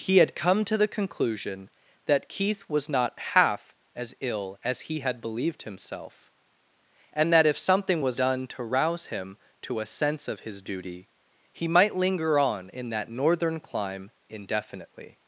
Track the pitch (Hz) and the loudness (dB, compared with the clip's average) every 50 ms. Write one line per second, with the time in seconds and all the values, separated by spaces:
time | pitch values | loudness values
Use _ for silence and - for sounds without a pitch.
0 | - - 190 190 160 135 - - - 175 190 214 214 - 214 202 208 208 - - | 2 6 8 8 8 8 4 0 2 4 4 4 2 0 2 2 2 0 2 -4
1 | 202 185 - - 135 117 110 104 - 104 98 95 95 98 _ _ _ _ _ _ | -4 -4 -2 0 0 0 0 -2 -4 -6 -6 -8 -10 -18 _ _ _ _ _ _
2 | _ - 147 139 - _ - - 196 202 214 - - - 151 151 135 - 147 127 | _ 2 2 2 0 _ -4 -2 -2 -2 -2 -4 -6 -2 -2 -2 -2 0 0 0
3 | 123 117 _ - - - - 185 170 123 104 - - - _ _ _ _ _ 123 | 0 0 _ -8 -10 2 4 6 6 6 2 -2 -8 -20 _ _ _ _ _ -10
4 | 123 113 - _ 139 123 113 104 98 95 98 _ - 123 127 - - - 160 151 | -8 -8 -8 _ -4 -2 -2 -2 -2 -4 -8 _ -4 -4 -4 -4 -6 -6 -6 -4
5 | 120 127 123 120 113 117 110 117 135 165 156 - - 117 98 92 - - 98 90 | -2 -4 -4 -4 -6 -6 -4 -2 -2 -2 -4 -4 -12 -12 -10 -10 -10 -10 -8 -10
6 | 85 82 - - _ _ _ _ _ _ _ _ _ _ _ _ _ _ _ _ | -10 -14 -16 -20 _ _ _ _ _ _ _ _ _ _ _ _ _ _ _ _
7 | _ _ _ 151 156 170 170 165 156 156 143 - - - 185 202 196 - 180 160 | _ _ _ 2 2 6 6 6 6 6 2 2 2 2 2 2 4 0 0 2
8 | 143 131 120 127 127 131 131 127 131 - - - 123 113 120 131 147 165 170 170 | 2 0 0 0 0 0 0 -2 -4 -8 -8 -8 -4 -2 0 0 2 0 0 -4
9 | - - 117 101 92 95 98 _ _ _ _ _ - - 127 110 110 - - - | -4 -6 -6 -6 -6 -8 -12 _ _ _ _ _ -8 -6 -4 -4 -4 -4 -2 0
10 | 151 147 151 147 - - 110 - - 110 101 98 95 107 98 92 90 92 87 90 | 0 0 0 -2 -6 -6 -8 -8 -8 -10 -10 -10 -8 -8 -8 -6 -6 -8 -10 -10
11 | 95 _ _ _ _ _ _ _ _ _ _ - 170 160 165 175 202 208 165 185 | -14 _ _ _ _ _ _ _ _ _ _ -6 -4 2 4 4 4 4 2 0
12 | 185 185 190 170 160 160 151 143 139 127 107 95 92 92 - 127 123 120 113 107 | 0 0 0 0 0 2 2 4 4 2 0 -2 -8 -10 -10 -8 -6 -4 -4 -4
13 | - - 113 123 139 160 175 165 170 165 160 156 - - - 110 101 95 95 98 | -4 -6 -6 -2 0 0 2 2 0 -2 -2 -4 -10 -6 -6 -4 -4 -4 -6 -8
14 | 95 101 _ _ _ _ 110 104 101 92 107 107 104 - - 95 85 _ _ - | -12 -14 _ _ _ _ -14 -14 -6 -4 -4 -4 -4 -6 -14 -14 -14 _ _ -18
15 | 80 - - _ _ | -18 -18 -18 _ _